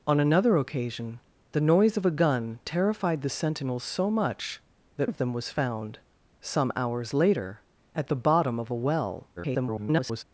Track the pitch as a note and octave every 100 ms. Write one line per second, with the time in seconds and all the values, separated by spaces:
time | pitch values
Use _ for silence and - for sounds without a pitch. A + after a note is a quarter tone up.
0 | - D3 D3 E3 A#3 E3+ C3 C#3+ A#2+ A2+
1 | A#2 A#2 _ _ _ D3+ D3+ F3 A3 G#3+
2 | F3+ D3 E3 B2+ A2+ A#2 - E3+ G3 G#3+
3 | F3+ D#3 C3+ - D#3 D3+ C3+ B2 - -
4 | G3 A3 D#3 - - - _ _ _ -
5 | C#3+ - B2+ A#2+ - - C3 A2 G#2+ A2+
6 | _ _ _ _ - D#3 B2+ - B2 A#2+
7 | A2+ C#3 F3+ D#3 F#2+ G#2+ _ _ _ -
8 | C#3 C3+ D3+ E3 C#3 A#2 A2+ A#2+ C3 D#3+
9 | G#2 F2 - - G#2+ B2+ B2+ G#2+ G#2 D#3+
10 | E3+ A2+ -